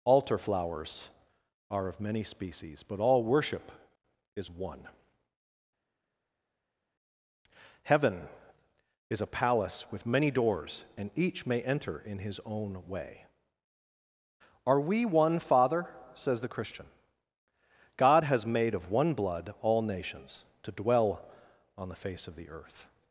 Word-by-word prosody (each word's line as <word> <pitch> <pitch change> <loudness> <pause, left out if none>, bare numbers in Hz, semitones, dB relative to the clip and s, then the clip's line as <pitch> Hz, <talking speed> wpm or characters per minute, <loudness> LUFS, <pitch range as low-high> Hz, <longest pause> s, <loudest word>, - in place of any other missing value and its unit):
"Altar 135 +2 +5
flowers 85 -5 -4 0.6
are 100 -1 -2
of 95 +4 -10
many 105 +1 -3
species, 85 -5 -8
but 100 -2 -9
all 125 +2 +5
worship 150 +7 +1 0.6
is 95 -4 -8
one." 85 -5 -11 3.0
"Heaven - - +3 0.8
is - - -2
a - - -2
palace - - 0
with - - -11
many 135 +5 +3
doors, 115 -5 0
and 100 +5 -9
each 170 +1 0
may 120 -1 0
enter 135 +2 -3
in 100 -2 -10
his 100 0 -8
own 105 -4 -7
way." - - -10 1.4
"Are 135 +2 +5
we 205 +10 +1
one 160 -4 +4
Father?" 160 +1 +3 0.2
says 125 -2 -2
the - - -5
Christian. - - -9 1.1
"God 160 +1 +8
has 130 -7 +2
made 115 -1 +1
of 90 +1 -5
one 150 +8 +3
blood 100 -2 -4
all 110 0 +3
nations, 100 -5 -7 0.2
to - - -9
dwell 110 0 +2 0.5
on 95 -1 -9
the 85 - -12
face 95 -1 -7
of - - -14
the - - -15
earth." - - -16
115 Hz, 125 wpm, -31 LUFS, 95-135 Hz, 3.0 s, God